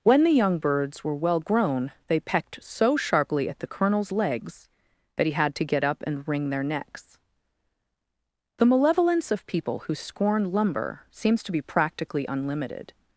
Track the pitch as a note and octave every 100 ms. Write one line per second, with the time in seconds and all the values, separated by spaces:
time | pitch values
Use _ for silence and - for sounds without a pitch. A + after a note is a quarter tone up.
0 | G#3 C#4 E4 D4 G3 E3+ D3+ C#3+ C#3 -
1 | D#3 D3 E3+ E3+ D#3+ A3 F#3 C3 C3 -
2 | _ E3 - E3+ - - - - A3+ C#4+
3 | - D#3+ C#3+ D3 C#3 - - - G3 G#3
4 | G3+ G3 F#3 A#2+ - - _ _ _ _
5 | _ - D#3+ D3+ D3 - D#3 C#3+ C#3+ D3+
6 | - C#3+ D3 D3 C#3+ C#3 C#3 D3+ - -
7 | _ _ _ _ _ _ _ _ _ _
8 | _ _ _ _ _ _ A#3+ B3+ C#4+ E4+
9 | F4 E4+ - G#3 - E3+ B2 - - D3+
10 | - - G#3 G#3+ F#3+ G3 G#3 D3 C2+ -
11 | _ - G#3+ A3+ - E3 - F3+ D#3 -
12 | D#3+ D3+ C3+ C3+ C#3 D3 C3 - - _
13 | _